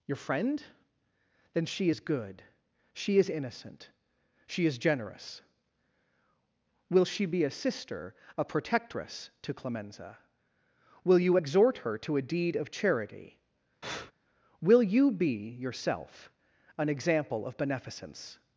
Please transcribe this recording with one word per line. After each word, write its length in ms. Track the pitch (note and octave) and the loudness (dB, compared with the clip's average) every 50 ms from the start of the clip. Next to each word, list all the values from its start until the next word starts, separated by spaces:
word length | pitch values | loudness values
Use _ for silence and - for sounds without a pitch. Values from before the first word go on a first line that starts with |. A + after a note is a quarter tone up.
| _ | _
"Your 80 | - C#3+ | -6 -8
friend? 480 | - - - C#3 C#3+ G3 C4 D4 D4 - - - _ _ _ _ _ _ _ _ _ _ _ _ _ _ _ _ | -6 -2 -2 -2 0 0 -2 -2 -4 -8 -14 -20 _ _ _ _ _ _ _ _ _ _ _ _ _ _ _ _
Then 120 | E3+ E3 | -2 -2
she 240 | - - - G3 E3+ | -2 -2 0 2 2
is 100 | D3+ - | 2 0
good; 440 | _ - D#3 B2+ G#2+ G2 F#2+ - - _ _ _ _ _ _ _ _ _ _ | _ -2 -2 -2 -2 -8 -12 -16 -20 _ _ _ _ _ _ _ _ _ _
she 240 | - - - G3+ | -6 -2 4 4
is 100 | G3 F#3 | 6 4
innocent; 640 | F#3+ A3 - C#3 A#2+ - - - A2 G2 - - - _ _ _ _ _ _ _ _ _ _ _ | 4 0 -6 -6 -8 -10 -12 -16 -18 -18 -18 -20 -20 _ _ _ _ _ _ _ _ _ _ _
she 200 | - - - E3+ | -8 -2 2 2
is 120 | D#3+ C3+ | 2 0
generous. 640 | A#2 - E3 D3+ B2+ A2 F#2+ F#2+ - - - - - _ _ _ _ _ _ _ _ _ _ _ _ _ _ _ _ _ _ _ _ _ _ _ _ _ _ _ _ _ _ | 2 0 0 0 0 -4 -10 -12 -14 -16 -18 -18 -18 _ _ _ _ _ _ _ _ _ _ _ _ _ _ _ _ _ _ _ _ _ _ _ _ _ _ _ _ _ _
Will 160 | F3 F#3 F3+ | 4 4 4
she 200 | - - - G3+ | 4 0 -4 -2
be 180 | F3 E3 F3+ D#3 | -2 0 0 0
a 80 | C#3 | 0
sister, 640 | - - - C4+ - - - - A2 E2+ D#2 F#2+ - _ - - - | -2 -2 -4 -4 -4 -4 -10 -10 -10 -10 -10 -12 -14 _ -20 -10 -6
a 80 | - D3 | -6 -6
protectress, 840 | - - D#3 - - A#3 A3+ A#3 - - A2 D2+ - - - - - _ _ | -2 -2 -4 -2 0 -2 -2 -2 -4 -10 -10 -10 -10 -14 -16 -16 -18 _ _
to 120 | - - C3+ | -10 -10 -10
Clemenza? 640 | - - C3 A#2 A2+ G#2 G#2 - - F2+ F#2+ A2+ - _ _ _ _ _ _ _ _ _ _ _ _ _ _ _ - _ | -8 -8 -8 -6 -6 -8 -10 -14 -16 -16 -18 -18 -20 _ _ _ _ _ _ _ _ _ _ _ _ _ _ _ -4 _
Will 160 | F3 F#3 F3+ | 6 6 6
you 180 | F3+ F3+ F3 | 8 6 4
exhort 440 | F3+ D#3+ C#3 C#3+ F#3+ G#3+ C4 B3+ | 4 4 4 4 6 6 6 4
her 200 | - - A#2+ G#2+ | 0 -4 -4 -4
to 200 | A2 - - D3+ | -4 -4 -2 -2
a 40 | C#3 | -2
deed 340 | C3 B2 D#3+ F3 F3 E3+ - | 0 0 -2 0 0 0 -2
of 140 | - D3 - | -2 -4 -6
charity? 680 | - - - G3 D#3 A#2 G#2 - - G2+ G2 - _ _ _ _ _ _ _ _ _ _ - - - - - - _ _ _ _ _ _ _ _ _ _ | -6 -2 0 2 2 0 -2 -6 -10 -16 -18 -18 _ _ _ _ _ _ _ _ _ _ -12 -10 -10 -10 -12 -16 _ _ _ _ _ _ _ _ _ _
Will 200 | D#3+ F3 A3+ B3 | 6 6 8 8
you 300 | A#3+ F3+ G3 B3+ C#4 C#4+ | 8 4 4 4 4 4
be, 380 | G#3+ E3 F3+ D3+ A#2+ G2+ G#2 A2+ | 4 2 0 0 0 -2 -6 -10
yourself, 840 | A#2+ B2 B2+ C3 A#2 - - E3+ A#2+ E2 C2+ - - - - - _ _ _ _ _ _ _ _ _ | -10 -8 -8 -8 -8 -4 -4 -4 -4 -4 -8 -14 -18 -20 -20 -20 _ _ _ _ _ _ _ _ _
an 100 | - D3+ | -4 -2
example 580 | D3+ D3 C3+ - F3 D#3+ D#3 C#3+ - B2+ A2 G#2 | -2 -2 -2 0 2 2 2 0 -2 -4 -4 -4
of 120 | B2+ B2 | -6 -4
beneficence? 800 | - C#3 C#3 C#3 B2 - A2+ - - F#2+ D#2+ C2+ - - - - _ _ _ _ | -4 -2 -2 -2 -4 -6 -12 -14 -14 -16 -16 -16 -18 -18 -18 -20 _ _ _ _